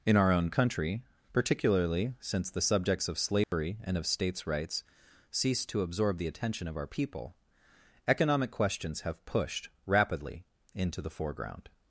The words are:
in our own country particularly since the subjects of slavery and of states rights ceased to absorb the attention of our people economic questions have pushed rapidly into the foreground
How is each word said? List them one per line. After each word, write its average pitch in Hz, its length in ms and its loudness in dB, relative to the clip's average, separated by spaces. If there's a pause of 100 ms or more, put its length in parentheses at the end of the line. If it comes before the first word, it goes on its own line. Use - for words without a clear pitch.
in 107 140 6
our 95 140 6
own 87 180 4
country 110 540 0 (280)
particularly 101 880 2
since 92 300 -4
the 87 120 -4
subjects 95 460 0
of 85 120 -6
slavery 101 640 0
and 92 140 0
of 80 100 -2
states - 400 -2
rights 78 360 -4 (460)
ceased - 400 -2
to 104 120 0
absorb 92 360 0
the 85 100 -2
attention 101 400 -4
of 78 80 -6
our 76 120 -4
people 104 480 -6 (720)
economic 139 420 2
questions - 520 -2
have - 240 -6
pushed - 440 -4 (160)
rapidly 90 580 0 (300)
into 92 280 -2
the - 100 -6
foreground 71 580 -6 (220)